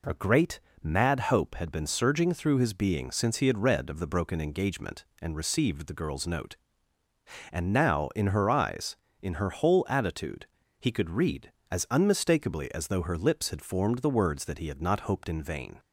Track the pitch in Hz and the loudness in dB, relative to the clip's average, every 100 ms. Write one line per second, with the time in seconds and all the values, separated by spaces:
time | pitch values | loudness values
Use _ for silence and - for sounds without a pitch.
0 | - 78 95 123 170 - _ - 80 85 | -6 -4 4 4 4 -4 _ -8 0 4
1 | 127 139 - 117 - - 85 80 78 - | 4 2 4 2 2 -4 -6 -4 -4 0
2 | 123 151 170 165 156 135 120 98 101 78 | 2 2 0 0 2 2 2 2 0 0
3 | 64 - 117 - 131 113 123 85 71 76 | -2 -2 -2 2 2 2 2 2 -2 -6
4 | 82 87 82 85 76 73 98 - - - | -2 -2 0 -2 -4 -2 -2 -2 -10 -12
5 | - _ 82 76 - - 135 71 76 78 | -18 _ -6 -4 -2 0 0 -2 -8 -6
6 | 80 71 85 82 - - _ _ _ _ | -6 -4 -4 -4 -6 -18 _ _ _ _
7 | _ _ - - - 87 87 113 156 73 | _ _ -20 -18 -8 -4 0 2 4 2
8 | 73 - 101 104 101 135 50 50 - - | 0 0 2 4 2 2 0 -4 -10 -12
9 | _ _ 95 80 101 - 156 185 - 135 | _ _ -6 -2 -4 2 4 4 4 0
10 | 98 - 69 50 - _ _ _ 123 113 | 0 -4 -8 -10 -18 _ _ _ -2 0
11 | 82 92 180 67 - _ _ 90 - 135 | -2 2 0 0 -10 _ _ -4 0 4
12 | 202 190 - 160 - 76 67 78 - 92 | 4 4 4 2 2 -4 -6 -6 -2 -2
13 | 87 85 117 - - - - 95 104 123 | 0 0 0 0 -4 -6 -4 0 0 0
14 | 151 120 90 71 - - 80 67 87 104 | 0 2 2 -2 -8 -6 -8 -4 0 0
15 | - 95 - 80 76 76 55 50 _ | 0 -4 -2 -6 -4 -8 -8 -16 _